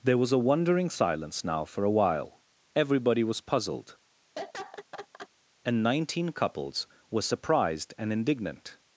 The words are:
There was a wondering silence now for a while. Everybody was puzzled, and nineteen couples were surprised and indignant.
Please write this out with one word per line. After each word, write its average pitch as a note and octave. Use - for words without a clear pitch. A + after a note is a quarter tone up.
There B2+
was B2
a C3
wondering E3+
silence D#2
now D#2+
for G2+
a G2+
while. E2+
Everybody B2+
was A2
puzzled, F#2+
and A#2
nineteen D#3+
couples -
were A2
surprised G2+
and A2
indignant. A2